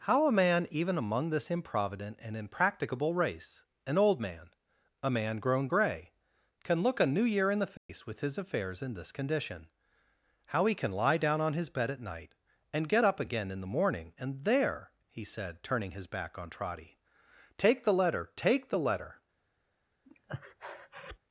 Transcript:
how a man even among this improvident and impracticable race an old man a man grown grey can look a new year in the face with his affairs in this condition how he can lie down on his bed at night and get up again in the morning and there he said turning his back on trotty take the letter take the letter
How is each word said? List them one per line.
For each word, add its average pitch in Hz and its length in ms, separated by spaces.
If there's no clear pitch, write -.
how 269 200
a 294 60
man 180 400
even 170 260
among 123 320
this 156 220
improvident 104 680
and 110 160
impracticable 143 760
race 139 520
an 147 140
old 202 200
man 85 320
a 135 60
man 110 300
grown 131 280
grey 135 480
can 170 200
look 254 160
a 170 80
new 156 160
year 202 260
in 202 80
the 208 160
face - 320
with 110 140
his 143 180
affairs 101 460
in 131 100
this 87 180
condition 135 600
how 175 180
he 220 80
can - 160
lie 117 260
down 151 240
on 156 140
his 165 160
bed 120 180
at 139 100
night 87 360
and 156 180
get 220 160
up 202 160
again 104 300
in 95 120
the 95 120
morning 127 440
and 135 260
there 196 480
he 113 160
said 90 400
turning 107 280
his 92 160
back 90 300
on 85 120
trotty 87 480
take 247 300
the 202 80
letter 170 420
take 262 320
the 190 120
letter 113 420